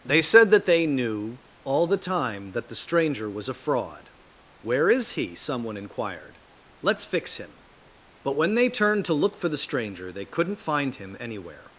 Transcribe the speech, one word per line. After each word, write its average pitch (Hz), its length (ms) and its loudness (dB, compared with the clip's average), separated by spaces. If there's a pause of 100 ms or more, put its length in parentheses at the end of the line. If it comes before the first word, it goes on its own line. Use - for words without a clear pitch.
They 147 180 2
said 220 300 8
that 202 140 6
they 170 220 4
knew 117 500 -2 (260)
all 143 220 0
the 180 120 0
time 117 560 -4
that 113 160 -6
the 110 60 -12
stranger 147 540 0
was 101 180 -6
a 131 60 -4
fraud. 104 560 -4 (520)
"Where 135 280 2
is 240 220 2
he?" 98 240 -4
someone 113 420 -4
inquired. 98 640 -10 (420)
"Let's 196 240 0
fix - 320 -2
him!" 90 220 -14 (640)
But 139 140 -2
when 170 180 2
they 240 160 4
turned 208 360 2
to 170 80 2
look 165 220 2
for 175 140 -2
the 147 80 -2
stranger 95 540 -4
they 98 140 -8
couldn't 170 300 -2
find 143 400 -2
him 98 240 -12
anywhere. 98 480 -12 (100)